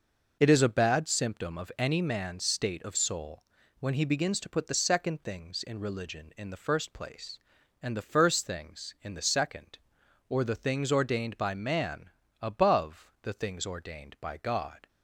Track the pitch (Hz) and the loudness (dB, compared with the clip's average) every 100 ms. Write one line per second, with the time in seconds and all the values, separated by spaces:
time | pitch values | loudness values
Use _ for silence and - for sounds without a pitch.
0 | _ _ _ _ 147 147 131 113 117 135 | _ _ _ _ 8 8 8 6 4 4
1 | 160 - 120 - 87 82 90 - 131 160 | 2 0 -2 -2 -6 -6 -8 -2 0 2
2 | 170 110 92 90 - - 107 87 104 - | 0 -2 -4 -4 -2 0 -2 -2 -6 -2
3 | - 87 76 76 _ _ _ _ 131 135 | -2 -2 -8 -14 _ _ _ _ -2 0
4 | 151 143 175 202 - 165 156 - - 175 | 0 2 0 -2 -2 -4 -2 -2 2 2
5 | 175 156 - 92 85 - - 110 101 95 | 0 -6 -8 -10 -8 -10 -8 -6 -4 -4
6 | 90 80 78 - 98 92 - 156 - - | -8 -10 -14 -12 -12 -8 -2 -2 -2 -10
7 | - - - - _ _ _ _ 127 107 | -14 -12 -16 -16 _ _ _ _ -6 -6
8 | - 151 170 - - 87 80 82 - - | 0 4 6 4 -2 -8 -8 -14 -14 -12
9 | 104 85 - 139 147 78 71 - _ _ | -12 -4 0 0 0 -6 -16 -20 _ _
10 | _ _ _ 131 120 110 135 135 139 143 | _ _ _ 0 0 -2 -2 -2 2 2
11 | 131 117 117 - 101 98 113 165 104 76 | 2 0 -2 -2 -2 -2 -2 -2 -2 -6
12 | 87 _ _ _ 113 107 196 131 80 87 | -16 _ _ _ -8 4 6 6 2 -12
13 | - _ 113 - 104 90 101 87 85 76 | -20 _ -8 -4 -6 -4 -6 -8 -10 -14
14 | 71 - 80 76 117 117 71 71 _ _ | -14 -10 -10 -6 -2 -2 -4 -12 _ _